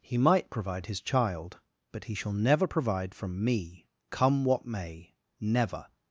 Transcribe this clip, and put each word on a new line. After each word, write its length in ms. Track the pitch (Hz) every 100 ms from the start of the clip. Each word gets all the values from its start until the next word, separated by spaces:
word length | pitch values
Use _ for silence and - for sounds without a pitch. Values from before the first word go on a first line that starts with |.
He 160 | - 120
might 320 | 139 185 -
provide 380 | 113 95 92 92
his 120 | 101
child, 600 | - 131 110 85 87 - _ _ _
but 140 | 92
he 80 | -
shall 200 | 107 107
never 340 | 101 113 151
provide 480 | 180 165 120 95 95
from 300 | - 98 90
me, 440 | 113 117 82 87 _ _ _
come 360 | - 131 139
what 200 | 131 127
may 480 | 123 107 85 82 90 _ _ _
never! 480 | 107 120 107 78 - _ _